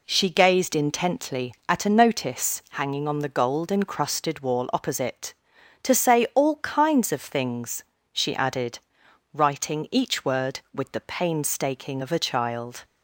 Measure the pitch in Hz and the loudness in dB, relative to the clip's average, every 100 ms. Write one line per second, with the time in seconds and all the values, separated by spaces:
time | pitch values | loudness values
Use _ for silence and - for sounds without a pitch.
0 | - - 190 160 185 185 180 156 147 - | -2 0 2 6 6 6 2 0 0 0
1 | 180 - - 131 123 - - 180 208 214 | -2 -2 -6 -6 -6 -10 -4 -2 4 6
2 | 233 - 135 123 - - _ - 139 139 | 6 4 -6 -4 -4 -4 _ -6 -4 -2
3 | 147 147 147 139 123 147 165 202 196 - | -2 -2 -2 0 0 0 0 0 -2 -2
4 | 147 - - 151 135 123 123 160 - 139 | -4 -2 -4 -4 -2 -2 0 -2 -2 -4
5 | 123 - - - _ _ - _ - 254 | -6 -6 -16 -16 _ _ -20 _ 2 4
6 | - 240 - - 294 294 - - 302 285 | 6 4 4 4 2 0 -4 2 4 4
7 | 202 143 - 143 127 120 117 - _ _ | 2 -4 -4 -4 -2 -4 -8 -10 _ _
8 | _ - - - 131 131 120 - _ _ | _ -4 -2 0 -2 -2 -6 -8 _ _
9 | _ _ _ 143 147 139 - 151 151 247 | _ _ _ 2 2 2 -6 -4 -2 -2
10 | 240 - 139 131 131 - _ 135 135 - | 0 -2 -2 -2 -2 -6 _ -8 -6 -8
11 | - - 175 156 143 - 143 131 - 135 | -8 -4 -2 0 -2 -2 -4 -4 -8 -8
12 | 131 165 - 127 117 117 120 - - _ | -4 -2 0 0 -2 -4 -8 -12 -20 _